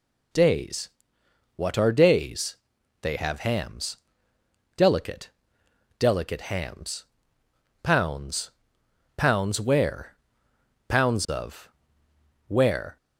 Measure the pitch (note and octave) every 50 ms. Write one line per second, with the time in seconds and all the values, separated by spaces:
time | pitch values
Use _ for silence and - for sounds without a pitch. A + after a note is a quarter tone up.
0 | _ _ _ _ _ _ _ - F3 D#3+ G2 C#2+ C2 - - - - - _ _
1 | _ _ _ _ _ _ _ _ _ _ _ - E2+ F2+ - A#2 G#2+ A#2 A#2 C3+
2 | D#3+ F3+ D3+ F#2 D2 C#2 - - - - - _ _ _ _ _ _ _ _ _
3 | - E2 D2 - E2 D2+ D2+ D#2+ - A2+ A#2+ G2+ C#2 A#1 A1 - - - - _
4 | _ _ _ _ _ _ _ _ _ _ _ _ _ _ _ - F3+ F#3+ A#2+ E2
5 | - - - - - - _ _ _ _ _ _ _ _ _ _ _ _ _ _
6 | - A#2+ G#2 F2+ E2+ - E2+ - - - G#2 F#2 D2+ A#1+ G1+ - - - - -
7 | - _ _ _ _ _ _ _ _ _ _ _ _ _ _ _ - - E3+ C3+
8 | F#2+ D#2 C#2+ C#2+ C#2+ C#2+ - - - - _ _ _ _ _ _ _ _ _ _
9 | _ _ _ - D3 C#3+ A2+ G2+ G2 G2+ G#2 - G#2 A#2+ C#3 D3 A2 D2 - -
10 | - - _ _ _ _ _ _ _ _ _ _ _ _ _ _ _ _ G#2+ B2+
11 | C3 B2 A#2 G#2+ - - D2 B1 A#1+ - - - - _ _ _ _ _ _ _
12 | _ _ _ _ _ _ _ _ _ _ F#2+ A#2+ C3 A#2 E2+ B1 G1+ - - _
13 | _ _ _